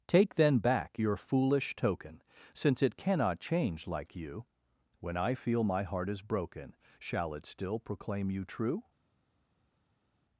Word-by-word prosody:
TAKE 190 Hz, +3 st, +6 dB
then 150 Hz, -4 st, +7 dB
back 125 Hz, +3 st, +1 dB
your 110 Hz, -2 st, +2 dB
foolish 135 Hz, +2 st, +2 dB
token, -, -, -2 dB, 0.3 s
Since 140 Hz, -4 st, +2 dB
it 135 Hz, -, +4 dB
cannot 195 Hz, -1 st, +1 dB
change 95 Hz, -, -1 dB
like 75 Hz, -5 st, -6 dB
you; 80 Hz, -6 st, -9 dB, 0.5 s
When 85 Hz, 0 st, -5 dB
I 110 Hz, +9 st, +1 dB
feel 120 Hz, -2 st, 0 dB
my 95 Hz, -2 st, +1 dB
heart 95 Hz, -1 st, -3 dB
is 100 Hz, -1 st, -4 dB
broken, 105 Hz, -5 st, -5 dB, 0.2 s
Shall 85 Hz, -3 st, -3 dB
it 75 Hz, -, -10 dB
still 100 Hz, +4 st, -5 dB
proclaim 100 Hz, -2 st, -4 dB
you 95 Hz, 0 st, -3 dB
true 120 Hz, -, -3 dB
105 Hz, 145 wpm, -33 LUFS, 95-130 Hz, 0.5 s, then